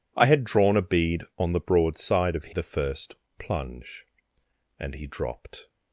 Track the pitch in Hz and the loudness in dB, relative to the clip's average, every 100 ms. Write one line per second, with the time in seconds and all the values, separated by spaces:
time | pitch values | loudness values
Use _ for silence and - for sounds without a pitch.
0 | _ - 123 147 117 110 98 101 92 87 | _ 2 4 4 4 4 4 4 2 0
1 | 82 82 - - 87 85 - 90 82 78 | 2 -2 -6 -4 -2 -2 2 2 2 -2
2 | - 98 90 80 - - - - 69 67 | -2 0 0 -2 -6 -8 -4 -4 -4 -4
3 | - - _ _ - 87 65 62 - - | -10 -14 _ _ -6 -6 -6 -12 -16 -20
4 | _ _ _ _ _ _ _ _ 71 69 | _ _ _ _ _ _ _ _ -10 -8
5 | 73 - 67 - - - - _ _ | -10 -6 -6 -6 -16 -20 -20 _ _